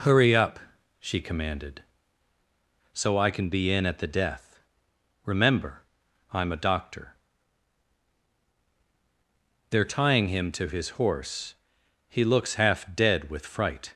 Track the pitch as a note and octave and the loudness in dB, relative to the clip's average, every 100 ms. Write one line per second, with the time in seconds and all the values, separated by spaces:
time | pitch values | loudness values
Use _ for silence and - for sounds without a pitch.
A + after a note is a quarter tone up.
0 | D3 C3+ A#2+ A2+ G#2+ - - _ _ _ | 6 6 6 6 2 -2 -20 _ _ _
1 | - F#2 - E2 D#2 D2 D2 C#2 - _ | -6 -6 -4 -4 -4 -6 -10 -16 -20 _
2 | _ _ _ _ _ _ _ _ _ - | _ _ _ _ _ _ _ _ _ -4
3 | G#2+ G2+ G#2 - F2+ F#2+ F#2 G2 F#2 E2+ | 0 2 2 0 -2 0 0 0 0 -2
4 | D#2 F2 F2 C2+ - _ _ _ _ _ | -4 -2 -2 -6 -16 _ _ _ _ _
5 | _ _ - F#2+ A#2+ B2 C#2+ - _ _ | _ _ -6 2 2 2 -4 -14 _ _
6 | _ _ _ F#2+ F2+ E2 G2 F#2 - - | _ _ _ -4 -4 -2 0 0 -4 -18
7 | - _ _ _ _ _ _ _ _ _ | -18 _ _ _ _ _ _ _ _ _
8 | _ _ _ _ _ _ _ _ _ _ | _ _ _ _ _ _ _ _ _ _
9 | _ _ _ _ _ _ _ A2 G2+ - | _ _ _ _ _ _ _ 0 0 0
10 | C#3+ B2+ G2 F#2+ F2 - F2 F2 - - | 2 4 2 -2 -4 -4 -6 -4 -8 -2
11 | A2+ D2+ - - - _ _ _ _ _ | -2 -2 -6 -12 -14 _ _ _ _ _
12 | _ - A2+ B2 - - A2 F#2 - F2+ | _ -2 2 2 0 2 2 2 -4 2
13 | A2 F2 C#2+ D2+ - - G2 C2+ - | 2 2 -4 -12 -10 -4 -4 -4 -16